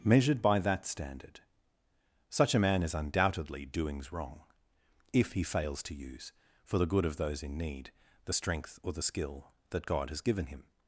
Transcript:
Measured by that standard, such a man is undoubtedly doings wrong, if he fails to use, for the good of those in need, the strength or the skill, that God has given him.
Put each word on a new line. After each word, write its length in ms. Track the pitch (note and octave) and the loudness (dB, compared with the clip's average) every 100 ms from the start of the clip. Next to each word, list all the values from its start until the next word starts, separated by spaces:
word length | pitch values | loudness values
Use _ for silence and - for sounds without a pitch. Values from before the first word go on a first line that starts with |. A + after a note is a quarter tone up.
Measured 380 | G#2+ B2 C3 C3+ | 8 6 6 4
by 160 | G#2 G2+ | 4 4
that 260 | F#2+ F#2+ - | 2 0 -4
standard, 540 | - C#2+ C2+ C#2+ - _ _ _ _ _ _ _ _ _ | -8 -8 -10 -16 -20 _ _ _ _ _ _ _ _ _
such 280 | - C#3+ | 2 4
a 40 | A#2+ | 6
man 220 | G2 F#2+ | 4 4
is 140 | E2 | 0
undoubtedly 720 | D#2+ D2+ F2+ F#2+ F2+ C#2+ C#2 C2+ | -2 -2 2 2 2 -8 -10 -6
doings 440 | E2 D#2 C#2+ C#2 | -4 -2 -4 -8
wrong, 300 | E2+ C#2 D2 - _ _ _ _ _ _ | -8 -8 -12 -20 _ _ _ _ _ _
if 200 | B2+ A#2 | 2 2
he 100 | F#2+ | 0
fails 400 | E2 F#2 D2+ C#2 | -2 -2 -2 -6
to 100 | - | -8
use, 400 | C#2+ C2 C2 - _ _ _ | -10 -12 -14 -18 _ _ _
for 160 | _ G2 | _ 2
the 100 | E2+ | 4
good 180 | G2 | 4
of 120 | E2+ D2 | 2 0
those 260 | D2+ D2+ | -2 -2
in 140 | D2 D2 | -6 -4
need, 340 | D#2+ C#2 C2 _ _ _ | -4 -6 -12 _ _ _
the 100 | - | -6
strength 480 | - - D#2+ - - | -4 -2 -4 -6 -10
or 100 | F#2 | -8
the 100 | E2 | -4
skill, 520 | - - D2 C#2+ - _ _ | -4 -4 -6 -8 -16 _ _
that 160 | F2+ - | -6 -2
God 240 | D#2 C#2 | -2 -2
has 100 | D2 | -4
given 280 | - G2 D2 | -2 -2 -4
him. 160 | C#2 - _ | -10 -18 _